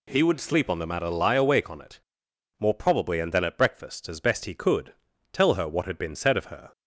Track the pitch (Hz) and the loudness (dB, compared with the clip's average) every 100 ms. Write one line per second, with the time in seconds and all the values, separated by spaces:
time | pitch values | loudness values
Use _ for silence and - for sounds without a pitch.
0 | - 135 165 165 - 160 135 85 80 85 | -2 2 2 0 0 0 0 -4 -4 -4
1 | 85 85 92 131 135 135 - 78 - - | -2 0 2 4 4 2 0 -14 -16 -20
2 | _ _ _ _ _ _ 107 104 175 143 | _ _ _ _ _ _ 0 2 2 2
3 | 87 82 85 90 85 - 123 - - - | 0 -2 0 0 0 2 0 0 -14 -14
4 | - 82 120 107 - 92 190 113 - _ | -12 -2 -2 -2 -8 -2 0 0 -2 _
5 | _ _ _ - 190 95 80 82 90 82 | _ _ _ 0 2 2 -2 -2 -4 -6
6 | 82 76 135 131 - 73 - _ | -6 -2 0 0 -4 -16 -18 _